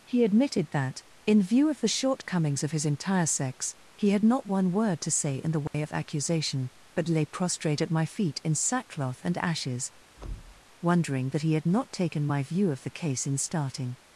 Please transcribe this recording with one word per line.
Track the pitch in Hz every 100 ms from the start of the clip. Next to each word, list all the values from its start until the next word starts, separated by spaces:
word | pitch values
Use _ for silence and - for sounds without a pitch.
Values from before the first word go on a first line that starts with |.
He | - 240
admitted | 226 208 285 - 156
that, | 151 131 - - -
in | - 214
view | 185 233 311
of | 285
the | 220
shortcomings | - 262 262 - 180 156 139
of | 147
his | 156
entire | 151 143 - 190 160
sex, | - 135 - - - - -
he | 202
had | 202
not | 220 262 202
one | 190 185
word | 175 175 165
to | -
say | - 151 135
in | -
the | 156
way | 143 147
of | 151
accusation, | 160 143 151 135 165 151 135 131 - -
but | - 165
lay | 160 151
prostrate | - 180 - 160 147
at | 160
my | 160 160
feet | - 185 -
in | 160
sackcloth | 151 - 254 - - 131 127
and | 175 175
ashes, | 180 156 135 123 - - - - - - - - - -
wondering | 170 175 156 135 131
that | 151
he | 160
had | 156 170
not | 208 -
taken | - 175 160 143
my | 143
view | 135 170 202
of | 131
the | 131
case | - 165 131 143
in | 139
starting. | - 170 139 - 127 127 -